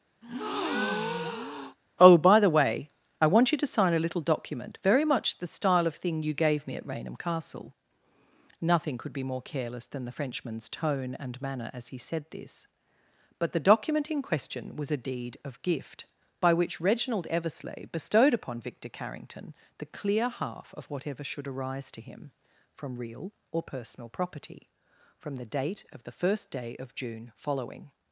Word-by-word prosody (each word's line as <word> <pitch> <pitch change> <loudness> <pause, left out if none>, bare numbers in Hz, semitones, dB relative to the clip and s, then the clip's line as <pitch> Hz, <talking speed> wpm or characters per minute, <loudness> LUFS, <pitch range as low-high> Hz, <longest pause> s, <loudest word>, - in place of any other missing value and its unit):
Oh, 180 -1 +14
by 185 +6 +9
the 205 -3 +6
way, 150 -2 +3 0.3
I 155 - +7
want 225 +9 +7
you 305 - +2
to 290 - +1
sign 195 -9 +3
a 165 - +3
little 170 +1 -1
document 150 -5 -2
very 240 +10 +6
much 290 -5 +2
the 175 - -5
style 180 -2 +3
of 165 - -5
thing 160 -3 -3
you 155 0 -1
gave 150 -1 +1
me - - -5
at - - -8
Raynham - - -7
Castle." 165 -3 -4 0.9
Nothing 165 -6 +2
could - - -9
be 135 -2 -5
more 130 -1 -4
careless 125 -3 -6
than 130 -3 -7
the 120 - -7
Frenchman's 120 -5 -6
tone 135 -5 -2
and 130 -1 -9
manner 135 -4 -5
as 120 -1 -10
he 130 - -10
said 160 +4 -6
this; - - -10 0.7
but 170 - -1
the 170 -1 -2
document 295 - +5
in 290 -2 -1
question 155 - -4
was 150 0 -4
a 150 - +1
deed 125 -1 -7
of 135 -3 -11
gift, 170 -6 -3 0.3
by 175 -1 +6
which 175 -1 0
Reginald 215 +1 +1
Eversleigh 165 -2 -4
bestowed 220 - +5
upon 120 - -4
Victor - - -10
Carrington - - -10 0.2
the - - -8
clear 215 +4 0
half 240 - -8
of - - -11
whatever 140 0 -6
should 140 0 -6
arise 135 0 -5
to - - -10
him, - - -15 0.5
from 140 -5 -8
real 120 - -9 0.2
or 165 0 -2
personal 120 -2 -7
property, 175 +3 -7 0.5
from 150 - -8
the 125 -2 -8
date 145 - -3
of 120 - -17
the 120 - -11
first 200 - -1
day 120 -2 -6
of 130 0 -12
June 115 -2 -8
following. 140 -1 -5
150 Hz, 175 wpm, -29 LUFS, 130-180 Hz, 0.9 s, Oh